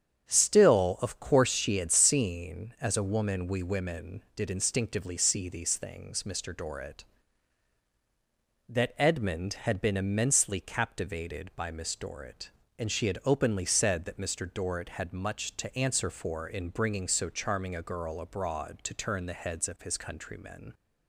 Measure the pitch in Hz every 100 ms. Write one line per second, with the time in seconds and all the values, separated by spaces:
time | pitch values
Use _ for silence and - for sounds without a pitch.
0 | _ _ _ - - 208 190 104 90 -
1 | 120 - - 135 123 - - 98 82 -
2 | - 147 104 87 87 85 110 - 110 110
3 | 98 110 104 95 90 95 87 98 90 85
4 | 87 98 _ - 101 95 - 135 110 104
5 | 87 87 - 104 90 87 85 - 98 90
6 | 95 101 - 90 - 82 80 67 69 -
7 | - _ _ _ _ _ _ _ _ _
8 | _ _ _ _ _ _ - 120 120 -
9 | 143 160 101 82 95 - - 95 107 98
10 | 98 104 127 - - 95 - - 117 -
11 | 98 85 82 78 90 - 85 80 80 -
12 | 92 - 64 - - _ _ - 113 -
13 | 107 90 135 139 127 98 87 - 110 85
14 | 95 - 95 - 90 - 92 87 87 -
15 | 90 92 98 107 - - - 127 131 -
16 | 90 - 90 80 80 101 87 - 110 101
17 | 90 - 82 - - 98 92 87 82 87
18 | 82 82 80 101 90 78 73 80 - -
19 | - 98 87 87 90 82 - 87 - -
20 | - 80 - 98 - 50 117 - _ _